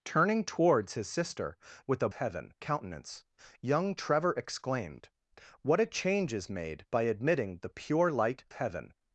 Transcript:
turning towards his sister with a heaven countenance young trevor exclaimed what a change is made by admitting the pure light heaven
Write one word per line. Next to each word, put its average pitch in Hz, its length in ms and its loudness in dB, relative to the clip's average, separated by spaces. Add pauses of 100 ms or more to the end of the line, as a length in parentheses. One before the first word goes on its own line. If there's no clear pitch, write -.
turning 208 400 4
towards 147 520 4
his 113 120 -4
sister - 520 -4 (260)
with 131 160 0
a 120 120 2
heaven 82 460 -6
countenance 90 640 -6 (380)
young 165 320 2
trevor 160 380 2
exclaimed 113 760 -6 (520)
what 156 180 4
a 226 60 4
change 190 480 0
is 98 160 -4
made 80 400 -6
by 117 140 2
admitting 113 580 0
the - 80 -8
pure 165 400 0
light 123 420 0
heaven 85 420 -6 (200)